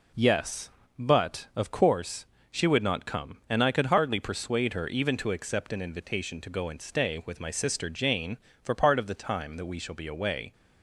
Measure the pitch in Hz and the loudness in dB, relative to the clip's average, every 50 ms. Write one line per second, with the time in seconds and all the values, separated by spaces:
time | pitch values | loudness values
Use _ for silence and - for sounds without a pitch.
0 | _ _ _ 113 113 123 107 80 - - - - - - _ _ _ _ _ - | _ _ _ 4 6 6 6 6 2 -6 -10 -10 -12 -14 _ _ _ _ _ -6
1 | 120 127 147 123 87 80 - - - - _ 120 104 - - - 190 170 113 87 | 4 6 6 6 6 2 -4 -10 -14 -6 _ -4 -4 -4 2 4 6 6 6 2
2 | 85 - - - - _ _ _ _ _ - - - 170 151 120 107 98 90 - | -2 -8 -10 -12 -14 _ _ _ _ _ -4 0 2 4 4 4 4 2 0 0
3 | - - - 87 71 85 92 - _ _ 113 110 123 131 127 - 139 127 180 160 | -4 -6 -6 -6 -6 -8 -16 -20 _ _ 2 4 4 4 4 2 2 4 4 4
4 | 160 135 113 101 - - 98 - - - 120 117 123 117 98 92 82 73 - 127 | 4 2 0 -2 -2 -4 -6 -6 -2 -2 0 0 0 0 -2 -4 -4 -2 -2 0
5 | 139 147 131 - - 110 95 87 - - - 101 - - 110 98 90 87 80 90 | 0 0 0 0 0 -2 -2 -2 -4 -4 -4 -4 -4 -4 -6 -6 -6 -6 -6 -10
6 | - - 117 98 90 - 87 82 - 95 87 95 90 82 78 73 - - - 151 | -6 -4 -4 -4 -4 -6 -10 -10 -10 -6 -4 -4 -4 -4 -6 -10 -14 -6 -2 -2
7 | 131 95 80 80 - - 85 - 85 80 - - - 139 - - - 85 82 - | -2 -2 -2 -6 -8 -10 -10 -8 -8 -6 -4 -4 -2 -4 -4 -4 -6 -6 -4 -2
8 | 127 139 123 90 80 87 113 - _ _ _ _ _ - 120 - - 147 139 127 | 0 0 0 0 -2 -6 -8 -10 _ _ _ _ _ -6 0 4 4 4 4 4
9 | 107 98 95 - - - 107 90 78 71 78 85 90 87 90 85 - - 85 78 | 0 -4 -8 -8 -4 -4 -4 -4 -4 -8 -8 -8 -8 -6 -6 -8 -8 -10 -10 -8
10 | 80 78 76 80 101 101 85 65 57 - _ _ _ _ _ _ | -8 -8 -6 -4 -2 -2 -2 -4 -6 -12 _ _ _ _ _ _